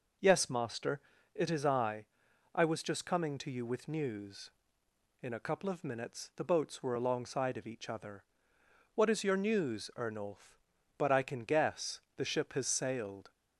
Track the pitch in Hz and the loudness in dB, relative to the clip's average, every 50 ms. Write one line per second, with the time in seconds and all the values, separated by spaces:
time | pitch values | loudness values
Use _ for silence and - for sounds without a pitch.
0 | _ _ _ _ 190 190 185 165 - - 131 120 117 110 - - - 139 143 143 | _ _ _ _ 8 8 8 8 4 0 0 -2 0 -2 -4 -4 -2 -2 -2 -2
1 | _ _ _ _ _ _ _ - 165 151 170 147 139 147 135 131 117 107 107 107 | _ _ _ _ _ _ _ -2 0 0 0 2 4 4 4 4 2 0 -2 -6
2 | 104 _ _ _ _ _ _ _ _ _ _ - 165 160 160 - - - 156 - | -10 _ _ _ _ _ _ _ _ _ _ 2 2 2 2 -2 -2 -4 -4 -4
3 | - - 185 175 170 151 143 131 - 151 131 123 120 117 123 123 - - 151 160 | -2 0 0 0 0 -2 -4 -4 -6 -6 -4 -4 -2 -2 -4 -4 -4 -6 -4 -2
4 | 147 127 107 104 101 101 98 - - - _ _ _ _ _ _ _ _ _ _ | -2 -2 -4 -6 -8 -10 -12 -16 -18 -18 _ _ _ _ _ _ _ _ _ _
5 | _ _ _ _ - 127 117 110 _ - 156 - - 196 185 160 - 143 120 113 | _ _ _ _ -8 -6 -6 -6 _ -4 -4 -4 -4 -6 -6 -4 -6 -6 -6 -6
6 | 117 - - - - - _ - 143 135 180 165 143 - - - - 131 120 120 | -6 -8 -8 -14 -14 -14 _ -10 0 2 2 2 2 0 -6 -6 -2 -2 0 2
7 | 123 127 127 123 120 - - 139 131 127 120 117 104 117 113 _ - - 113 107 | 2 0 0 0 -4 -4 -2 -2 0 0 -2 -4 -8 -10 -12 _ -8 -8 -8 -8
8 | - 104 101 98 _ _ _ _ _ _ _ _ _ _ _ _ _ _ _ - | -8 -12 -14 -14 _ _ _ _ _ _ _ _ _ _ _ _ _ _ _ 2
9 | 220 208 220 208 - 196 190 190 196 214 226 202 165 127 113 101 - - - - | 4 4 4 2 2 2 2 2 2 2 2 2 2 0 -2 -4 -8 -10 -6 -6
10 | 120 113 107 107 101 101 101 - - - - _ _ _ _ _ _ _ _ _ | -4 -4 -4 -4 -8 -8 -10 -14 -20 -20 -20 _ _ _ _ _ _ _ _ _
11 | 151 139 135 135 131 - 147 120 113 - 151 156 143 110 - - - - - - | 4 6 6 4 4 2 -6 -6 0 2 4 4 4 4 0 -2 -8 -8 -8 -10
12 | _ _ _ - 139 - - 160 143 _ - 143 120 - - - - 131 131 127 | _ _ _ -4 -4 0 0 -2 -2 _ -4 -2 -2 0 -2 0 0 -2 -2 -2
13 | 107 98 98 98 98 - _ _ _ _ _ | -4 -6 -8 -12 -16 -20 _ _ _ _ _